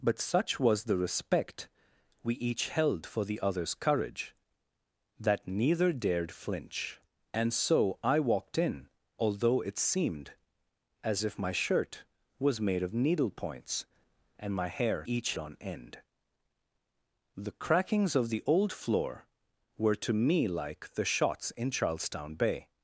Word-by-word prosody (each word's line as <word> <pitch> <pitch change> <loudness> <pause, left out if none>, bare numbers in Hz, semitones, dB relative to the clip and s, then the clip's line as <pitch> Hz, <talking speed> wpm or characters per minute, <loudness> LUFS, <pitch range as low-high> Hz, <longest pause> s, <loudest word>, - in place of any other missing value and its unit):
But 115 -1 +2
such 180 0 +1
was 110 -5 +4
the - - +2
respect 90 -1 -1 0.5
we 115 0 0
each 120 -1 -1
held 155 - +1
for 110 - -2
the 105 +1 -4
other's 95 -4 -1
courage - - -1 0.8
that 105 -2 +1
neither 165 - +3
dared 85 - -1
flinch. - - -6 0.3
And 115 +1 +1
so 105 - +3
I 150 +3 +4
walked 130 -7 0
in, 70 0 0 0.3
although 115 +3 +3
it 100 +1 -6
seemed 85 - +1 0.7
as 105 -1 0
if 110 - -3
my 95 -2 -1
shirt 90 - 0 0.3
was 135 -5 +2
made 95 -3 +1
of 90 - -3
needle 140 +3 +2
points - - -5 0.5
and 100 -1 -4
my 90 -1 -1
hair 120 -2 -1
each 120 -1 -1
on 75 -2 -9
end. - - -10 1.4
The 100 +2 -7
crackings 185 0 +2
of 120 -3 +3
the 110 -1 -1
old 185 +6 +4
floor - - -2 0.5
were 110 -1 +3
to 115 +2 -1
me 130 +6 +3
like 75 -4 -6
the - - 0
shots - - +1
in 125 +3 -3
Charlestown 80 - -2
Bay. - - -1
110 Hz, 140 wpm, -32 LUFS, 95-135 Hz, 1.4 s, was